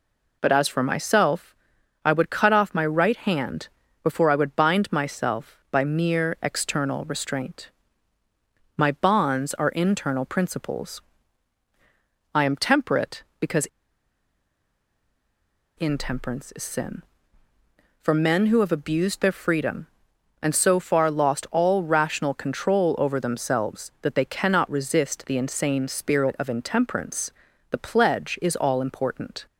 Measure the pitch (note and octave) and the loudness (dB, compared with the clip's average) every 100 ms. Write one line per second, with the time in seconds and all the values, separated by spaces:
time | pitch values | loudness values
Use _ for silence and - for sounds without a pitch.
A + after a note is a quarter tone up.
0 | _ _ _ _ D3 C#3 C#3+ - B2+ D3 | _ _ _ _ 2 4 2 0 0 -2
1 | - G#3+ E3 D3+ - _ _ _ _ _ | 2 4 4 0 -8 _ _ _ _ _
2 | D3+ D#3 E3 - G#3+ G#3+ G3+ D#3+ D#3 D#3 | 0 2 0 2 4 4 2 0 0 2
3 | F#3 A#3+ - D#3+ A2+ - - _ _ _ | 2 0 -2 -2 -2 -8 -12 _ _ _
4 | D#3+ - D#3+ C#3+ C#3+ - D#3 F#3+ G3 D#3 | -4 2 4 4 2 4 4 4 0 -2
5 | C#3+ - B2 A2+ - _ _ C3+ C#3+ D#3 | -4 -4 -2 -2 -6 _ _ 0 0 0
6 | E3+ E3 E3 - - - - D3+ C#3 C3 | 0 0 -2 -2 -6 -4 -4 -2 -2 -4
7 | D3+ C#3+ - C#3 C3 - - _ _ _ | -6 -8 -6 -6 -6 -12 -20 _ _ _
8 | _ _ _ _ _ _ _ - D3 C#3+ | _ _ _ _ _ _ _ 0 0 2
9 | F#3 G#3+ D3 C3 C#3+ - D3 E3 F3+ G3+ | 2 4 2 0 -4 -2 -2 0 0 0
10 | D3 C3 C3+ - F#3 - - B1 - - | -2 -4 -2 -2 -2 -4 -6 -8 -8 -14
11 | _ _ _ _ _ _ _ _ _ _ | _ _ _ _ _ _ _ _ _ _
12 | _ _ _ D3+ C#3+ C#3 - C#4+ - C3+ | _ _ _ 0 0 0 2 2 2 -2
13 | A2+ - - _ D#3+ E3 - _ _ _ | -2 -10 -18 _ -2 -2 -2 _ _ _
14 | _ _ _ _ _ _ _ _ _ _ | _ _ _ _ _ _ _ _ _ _
15 | _ _ _ _ _ _ _ _ D#3+ C#3+ | _ _ _ _ _ _ _ _ -4 -2
16 | - B2+ - B2+ - - - - - - | -4 -6 -6 -8 -10 -14 -8 -6 -6 -10
17 | _ _ _ _ _ _ _ _ _ _ | _ _ _ _ _ _ _ _ _ _
18 | - D#3 D#3+ E3+ G#3+ A#3 G3 D#3+ D3+ D#3 | 0 2 4 4 4 4 2 -2 -2 0
19 | F#3+ - G3 - - D#3+ C3+ - D#3+ _ | 0 0 -2 0 -2 -2 -2 -6 -14 _
20 | _ _ _ _ D#3 D3+ F#3+ F#3 - E3+ | _ _ _ _ -2 2 2 2 2 2
21 | D#3+ D3+ C#3+ D3 - E3 F3 G3 D#3+ D#3 | 2 2 0 0 -4 0 2 2 2 2
22 | D#3 - D3 C3+ C#3 - - G3 E3+ - | 2 -2 -4 -2 -6 -2 0 2 2 2
23 | C#3+ C3+ B2 A#2+ - B2 G#2+ F2 - _ | 0 0 -4 -6 -2 0 -2 -6 -18 _
24 | D3 C#3+ C3+ - F#3+ F#3 C#3 C#3+ C3+ E3 | -2 -2 -2 -2 0 2 0 -4 0 0
25 | C#3+ - - C3 C3 - D3+ C#3 C3 - | 0 -6 -4 -4 -4 -2 -2 0 -2 -6
26 | - C#3+ C3+ - C3+ A#2 - A3+ B3 - | -2 2 0 -2 -4 -4 -2 -2 0 -4
27 | - - - _ _ _ _ - - A3+ | -6 -8 -10 _ _ _ _ -8 -2 2
28 | A3 A2+ - - F3 - C#3+ C3 C3 - | 4 2 -4 -4 -4 0 0 0 -2 -4
29 | C3 - A#2 - - | -4 -4 -12 -14 -18